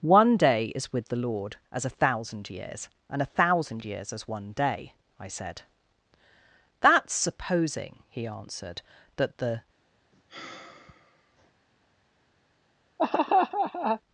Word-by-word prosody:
"One 210 +8 +8
day 110 - +4
is 135 0 -6
with 120 -2 -4
the 120 - -2
Lord 110 -4 -4
as 125 +1 -4
a - - -1
thousand 110 -4 -1
years, - - -10 0.2
and 140 - -3
a 140 - -2
thousand 160 -11 +2
years 100 0 -8
as 110 -1 -10
one 105 -2 -8
day," 140 +3 -2 0.2
I - - -12
said. - - -9 1.2
"That's - - +7
supposing," 160 -8 -1
he 120 -2 -7
answered, 110 -1 -10 0.4
"that - - -2
the 115 -2 -3
120 Hz, 105 wpm, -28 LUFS, 110-140 Hz, 1.2 s, One